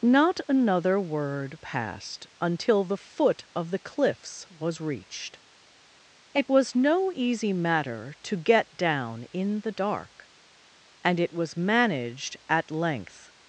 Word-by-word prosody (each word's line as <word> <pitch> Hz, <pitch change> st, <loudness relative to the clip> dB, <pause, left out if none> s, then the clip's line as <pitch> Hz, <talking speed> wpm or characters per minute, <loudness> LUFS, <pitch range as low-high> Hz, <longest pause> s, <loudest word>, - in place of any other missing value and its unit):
Not 285 Hz, +9 st, +6 dB
another 195 Hz, -9 st, +4 dB
word 145 Hz, -4 st, -4 dB
passed -, -, -7 dB, 0.2 s
until 175 Hz, +5 st, +3 dB
the 200 Hz, +1 st, -3 dB
foot 300 Hz, -, 0 dB
of 170 Hz, 0 st, -3 dB
the 195 Hz, -, -1 dB
cliffs 270 Hz, +8 st, -2 dB
was 165 Hz, -2 st, -5 dB
reached. 155 Hz, -2 st, -7 dB, 0.9 s
It 280 Hz, -1 st, +1 dB
was 270 Hz, -2 st, +4 dB
no 325 Hz, +9 st, +4 dB
easy 240 Hz, -, 0 dB
matter 150 Hz, -, -1 dB
to 210 Hz, -, -3 dB
get 220 Hz, +7 st, +4 dB
down 130 Hz, -9 st, -1 dB
in 200 Hz, +3 st, -2 dB
the 220 Hz, 0 st, -5 dB
dark, 195 Hz, +2 st, -5 dB, 0.7 s
and 175 Hz, 0 st, +3 dB
it 170 Hz, -1 st, 0 dB
was 170 Hz, -2 st, -4 dB
managed 170 Hz, -, +1 dB
at 160 Hz, 0 st, +2 dB
length. 155 Hz, -, -4 dB
180 Hz, 130 wpm, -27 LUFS, 155-230 Hz, 0.9 s, Not